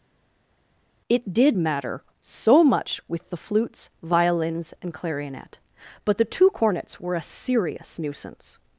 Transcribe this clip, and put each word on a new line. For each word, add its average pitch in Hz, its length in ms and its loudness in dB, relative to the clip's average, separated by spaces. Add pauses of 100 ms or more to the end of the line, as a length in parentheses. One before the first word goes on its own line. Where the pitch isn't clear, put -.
(1080)
It 233 260 0
did 240 260 4
matter 143 460 -2 (200)
so - 400 4
much - 460 2
with 165 220 -8
the 175 60 -6
flutes, - 540 -4 (120)
violins, 170 720 0 (100)
and 175 120 -8
clarionet; 147 640 -8 (460)
but 208 140 0
the 226 60 4
two 370 260 4
cornets - 500 -2
were 175 160 -4
a 165 60 -4
serious - 760 -4
nuisance. - 640 -8 (180)